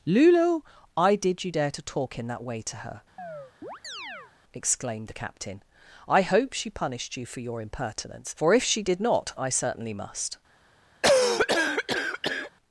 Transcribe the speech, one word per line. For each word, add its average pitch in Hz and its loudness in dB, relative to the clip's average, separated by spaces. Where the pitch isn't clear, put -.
"Lulu 330 6
I 190 6
did 185 0
you 185 -4
dare 151 0
to - -12
talk - -6
in 117 -6
that 120 -8
way 117 -6
to - -10
her?" 110 -12
exclaimed 113 -4
the - -14
captain. 101 -12
"I 180 6
hope 202 2
she - -6
punished 135 -6
you 120 -8
for - -12
your 117 -6
impertinence; 113 -8
for 165 4
if 247 6
she - 0
did 180 2
not 202 0
I 131 -4
certainly 113 -2
must." - -8